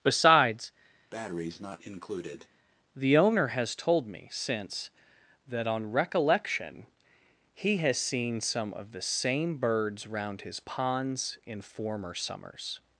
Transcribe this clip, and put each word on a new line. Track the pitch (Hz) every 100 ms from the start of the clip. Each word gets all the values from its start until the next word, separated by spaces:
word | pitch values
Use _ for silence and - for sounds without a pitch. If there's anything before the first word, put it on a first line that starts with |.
Besides, | 139 - 165 160 127 113 - _ _ _ _ 110 107 85 82 85 101 98 107 95 - 98 82 71 - _ _ _ _
the | 139 135 147
owner | 202 226 131
has | 127 113
told | - - 170 113
me | 92 -
since, | - - 113 98 - - _ _ _ _ _ -
that, | 120 113
on | 113 107
recollection, | 120 170 190 147 196 - - 80 - 101 _ _ _ _ _ _
he | - 196 202
has | 156 123
seen | - 127 120 117
some | - 120 107
of | - 104
the | 110
same | - - 127 135 170 147
birds | 120 113 107 104 107
round | 107 104 98
his | - -
ponds | - - 127 127 135 131 - -
in | - 104
former | - - 110 107 90
summers. | 87 - 101 50 - - - _